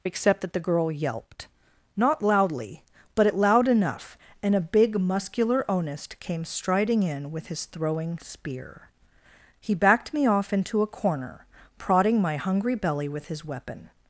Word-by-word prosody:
Except 195 +2 +1
that 185 -2 -7
the 185 - -1
girl 170 -1 0
yelped. 150 -2 -7 0.5
Not 255 +3 +2
loudly, 195 - +1 0.3
but 215 -1 +5
it 210 - +4
loud 205 +6 +5
enough, 225 -8 0 0.3
and 200 0 +3
a 200 - +2
big 215 +5 +3
muscular 195 +7 0
Onist 160 -7 -4
came 165 -2 -6
striding 205 +6 +1
in 145 -4 -5
with 160 0 -9
his 165 -3 -6
throwing 160 0 -4
spear. 130 -5 -12 0.7
He 215 - -2
backed 200 - +4
me 290 -3 +2
off 200 -1 +1
into 200 +2 0
a 215 - +1
corner, 175 - -4 0.3
prodding 200 +4 +3
my 155 -5 -1
hungry 195 - -1
belly 150 -10 -2
with 150 +1 -9
his 160 -1 -8
weapon. 145 -4 -11
190 Hz, 155 wpm, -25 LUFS, 160-210 Hz, 0.7 s, but